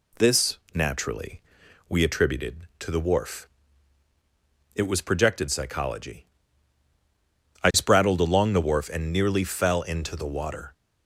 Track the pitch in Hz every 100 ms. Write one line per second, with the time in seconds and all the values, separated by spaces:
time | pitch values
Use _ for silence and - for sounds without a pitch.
0 | _ - 117 - - - _ 85 76 65
1 | - 55 - - _ _ - _ _ 87
2 | 80 - 82 73 62 69 82 _ - 82
3 | 85 82 - - - _ _ _ _ _
4 | _ _ _ _ _ _ _ - 101 92
5 | - 95 113 - 76 - 65 - 67 55
6 | 60 - _ _ _ _ _ _ _ _
7 | _ _ _ _ _ _ 92 - - 98
8 | 98 90 85 92 107 95 76 76 - 80
9 | 80 90 101 98 92 - 90 87 82 82
10 | 78 76 76 71 73 65 71 _ _ _